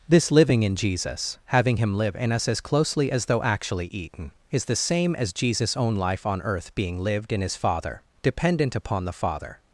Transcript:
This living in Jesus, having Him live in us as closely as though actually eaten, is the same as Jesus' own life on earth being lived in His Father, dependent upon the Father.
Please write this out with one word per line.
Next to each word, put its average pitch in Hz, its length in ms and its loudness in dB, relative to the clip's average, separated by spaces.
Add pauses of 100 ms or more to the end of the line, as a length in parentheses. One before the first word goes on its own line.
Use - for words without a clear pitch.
This 165 240 6
living 143 320 6
in 98 120 2
Jesus, - 680 -4
having 123 320 2
Him 104 200 0
live 104 200 0
in 117 160 -2
us 117 160 -2
as 113 120 -2
closely 143 520 0
as 127 140 -2
though 117 180 0
actually 98 440 -2
eaten, 80 440 -10 (180)
is 135 160 -2
the 120 100 0
same 175 400 0
as 113 160 -2
Jesus' 120 440 -2
own 113 200 0
life 95 300 -2
on 95 160 -2
earth 95 320 -4
being 90 260 -2
lived 104 320 -2
in 101 100 0
His 92 140 -2
Father, 82 460 -2 (200)
dependent 151 520 2
upon 95 320 -4
the 87 60 -4
Father. 76 480 -4 (140)